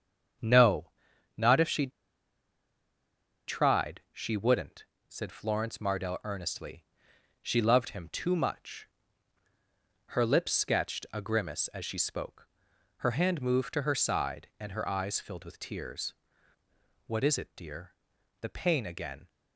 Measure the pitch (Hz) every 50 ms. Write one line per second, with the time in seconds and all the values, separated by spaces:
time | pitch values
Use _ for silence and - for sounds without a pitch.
0 | _ _ _ _ _ _ _ _ 120 113 120 127 123 107 90 78 82 _ _ _
1 | _ _ _ _ _ _ _ - 110 117 131 139 160 - - - 139 131 _ _
2 | _ _ _ _ _ _ _ _ _ _ _ _ _ _ _ _ _ _ _ _
3 | _ _ _ _ _ _ _ _ _ - - - 151 139 123 92 - 76 90 -
4 | _ _ _ - - - 110 101 101 120 127 101 78 73 _ - - _ _ _
5 | _ _ - - 110 95 - - - 110 107 107 110 113 - - 107 98 98 95
6 | 92 90 92 - - 107 101 92 87 - - - 87 76 - 80 _ _ _ _
7 | _ _ _ _ _ _ _ _ _ - - 120 107 113 120 127 123 - - 98
8 | 85 80 - - - 170 185 170 139 107 - - _ - - - - _ _ _
9 | _ _ _ _ _ _ _ _ _ _ _ _ _ _ _ _ _ _ _ _
10 | _ _ - 127 120 117 123 120 - - - - - - 113 92 85 - - -
11 | - - - 110 101 104 110 110 95 82 73 - - - - 101 92 - - 90
12 | - - _ 87 80 - _ - - _ _ _ _ _ _ _ _ _ _ _
13 | - 123 110 139 175 190 185 147 127 123 127 127 131 - - 156 127 147 143 -
14 | - - 98 82 71 69 69 71 - - _ _ 107 98 95 107 - - 98 95
15 | 95 101 - - - - 98 85 - 87 - - - - 110 90 71 64 67 -
16 | - - - _ _ _ _ _ _ _ _ _ _ _ _ _ _ _ _ _
17 | _ - 113 110 123 151 143 - 82 _ _ - 90 78 73 82 90 - _ _
18 | _ _ _ _ _ _ _ _ - 110 _ - - 180 165 139 113 90 82 -
19 | 85 71 69 69 82 _ _ _ _ _ _